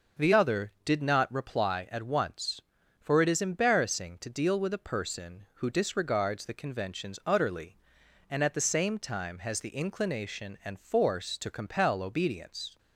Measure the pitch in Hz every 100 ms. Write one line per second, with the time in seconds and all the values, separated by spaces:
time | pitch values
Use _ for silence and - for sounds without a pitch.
0 | _ - 156 214 156 107 104 _ - 151
1 | 143 139 131 131 - 120 101 92 92 117
2 | 113 143 110 - - - _ _ _ _
3 | - 151 165 165 190 180 240 208 117 -
4 | 87 87 123 127 160 196 190 196 - 113
5 | 87 - 87 90 - _ 123 - 139 -
6 | 170 107 98 104 - 117 143 120 95 -
7 | 101 95 - 196 127 87 78 _ _ _
8 | _ _ _ 139 147 - - 156 190 214
9 | - 104 87 87 110 107 117 131 180 -
10 | 208 123 104 - 101 98 101 98 - 226
11 | 165 92 - - - - 104 - 175 101
12 | 95 131 175 92 - - - - _